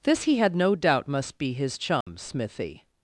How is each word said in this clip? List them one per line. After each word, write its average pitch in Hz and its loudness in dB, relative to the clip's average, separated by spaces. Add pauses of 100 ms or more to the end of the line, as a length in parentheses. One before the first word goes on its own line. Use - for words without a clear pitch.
This 311 2
he 285 2
had 196 2
no 185 4
doubt 156 2
must 139 -4
be 131 -2
his 135 -4
chum, 120 -4
Smithy. 107 -8 (180)